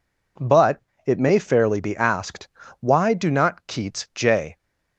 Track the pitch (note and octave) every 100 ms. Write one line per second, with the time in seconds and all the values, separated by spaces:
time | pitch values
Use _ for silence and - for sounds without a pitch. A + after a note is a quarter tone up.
0 | _ _ _ - B2+ D3 B2 - _ _
1 | - B2 C3 G3+ - B2 A2+ G2+ G2+ G2+
2 | A#2 F#2+ - - - _ - - A#2+ D3
3 | G#3 G3+ F3+ C#3 E3 - - - G2 -
4 | - - A#2 G#2+ D#2+ - _ _ _